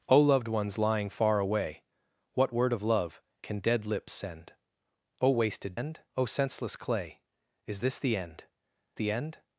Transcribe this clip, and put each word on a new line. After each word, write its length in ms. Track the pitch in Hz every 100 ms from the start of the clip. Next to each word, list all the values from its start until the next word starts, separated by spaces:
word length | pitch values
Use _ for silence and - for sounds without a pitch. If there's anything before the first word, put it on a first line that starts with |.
| -
O 100 | 135
loved 280 | 147 135 113
ones 300 | 110 104 104
lying 320 | 107 110 101
far 300 | - 107 107
away, 440 | 98 107 85 76 _ _ _ _ _
What 180 | - 131
word 220 | 117 123
of 100 | 113
love 380 | 107 110 87 - _ _
can 180 | - 107
dead 260 | 110 117
lips 260 | 104 104 -
send! 420 | - 98 82 - _ _ _ _ _ _ _
O 80 | 131
wasted 480 | 120 110 - 98
end! 280 | 90 147 160 _ -
O 80 | 127
senseless 500 | - 139 - 110 -
clay! 440 | - 110 85 - _ _ _ _ -
Is 140 | 101
this 180 | 123 -
the 180 | 131 104
end! 280 | 85 82 - _ _ _ _
the 180 | - 104
end! 280 | 110 151 156 _